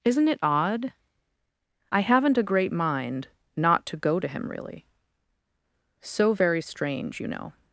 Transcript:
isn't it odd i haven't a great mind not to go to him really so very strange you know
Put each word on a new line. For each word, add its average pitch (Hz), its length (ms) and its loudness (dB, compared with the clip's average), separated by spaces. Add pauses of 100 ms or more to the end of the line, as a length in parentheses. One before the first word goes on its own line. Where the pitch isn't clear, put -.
isn't 269 240 4
it 311 140 0
odd 180 520 2 (960)
i 202 100 2
haven't 254 380 4
a 233 40 2
great 190 280 0
mind 135 580 -4 (280)
not 170 300 2
to 165 100 -10
go 156 240 0
to 139 80 -4
him - 200 -8
really - 380 -12 (1120)
so 214 320 0
very 170 280 2
strange - 580 -6
you - 80 -8
know - 260 -10 (200)